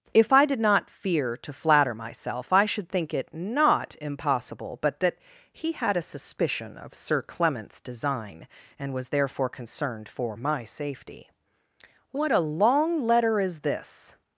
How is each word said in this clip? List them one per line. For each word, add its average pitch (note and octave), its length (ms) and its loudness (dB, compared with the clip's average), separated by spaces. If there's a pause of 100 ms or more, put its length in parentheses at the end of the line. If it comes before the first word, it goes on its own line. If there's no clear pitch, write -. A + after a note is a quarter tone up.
(120)
If A3 200 6
I C#4 120 8
did C4+ 140 -2
not G#3 300 2
fear C#3 480 -2
to - 160 -12
flatter D3 420 4
myself, A#2 560 -8
I G3 140 6
should G#3 240 -6
think E3+ 240 -2
it C3+ 200 -4
not G3+ 680 0
impossible C#3 800 -4
but D3 180 0
that F3+ 180 0 (360)
he D#4+ 180 -4
had A3 240 -2
a F3 60 2
suspicion - 760 -4
of - 160 -16
Sir - 280 -2
Clement's C#3+ 580 -4
design, B2 680 -6 (300)
and C#3 160 -6
was C3 160 -4
therefore C#3 400 0
concerned A#2 600 -6
for A#2 260 -4
my B2 320 -4
safety. - 640 -10 (840)
What D4 200 -2
a A3 80 4
long B3+ 640 2
letter A3+ 360 4
is F3+ 200 -2
this! - 560 -6 (220)